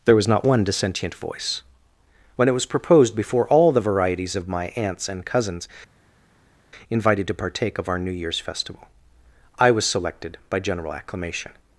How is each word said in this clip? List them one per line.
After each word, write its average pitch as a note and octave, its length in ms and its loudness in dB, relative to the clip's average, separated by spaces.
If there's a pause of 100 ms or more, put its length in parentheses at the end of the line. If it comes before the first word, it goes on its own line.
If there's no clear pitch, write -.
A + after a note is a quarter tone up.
There A#2 100 8
was G#2 120 2
not G#2+ 180 2
one B2+ 200 4
dissentient F#2 500 -4
voice, - 480 -10 (720)
when B2 120 4
it C3 40 4
was B2 140 -2
proposed C3 500 4
before A2 320 0
all D#3 240 6
the B2 80 4
varieties F#2 560 0
of F#2 120 -4
my F2 180 -4 (100)
aunts G2+ 320 -6
and F#2 180 -10
cousins, G2+ 420 -4 (1200)
invited G#2 380 0
to G#2 60 -4
partake F#2+ 440 -6
of F2+ 100 -6
our F2+ 100 -2
new F#2 140 -4
year's E2+ 260 -6
festival. - 500 -10 (720)
I B2 140 6
was A2 120 2
selected E2+ 540 -6 (100)
by F#2+ 100 -2
general F2 340 -6
acclamation. E2+ 600 -10 (260)